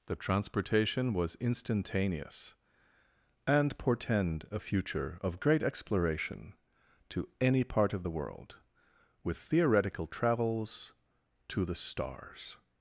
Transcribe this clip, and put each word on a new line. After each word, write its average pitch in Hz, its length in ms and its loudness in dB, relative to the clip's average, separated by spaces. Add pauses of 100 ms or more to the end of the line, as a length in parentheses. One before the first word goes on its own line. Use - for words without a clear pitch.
The 95 80 -2
transportation 107 960 0
was 87 220 0
instantaneous, 98 1200 -2 (920)
and 143 300 2
portend 98 720 2
a 104 80 -4
future 82 640 -2
of 90 180 -2
great 151 240 4
exploration 85 920 -2 (540)
to - 200 -4 (120)
any 131 240 4
part 104 280 2
of 90 120 -4
the 87 80 -2
world, 60 460 -6 (680)
with 85 140 -2
theoretical 107 720 4
travels 113 840 -2 (560)
to 95 160 0
the 85 100 -4
stars. - 840 -6 (240)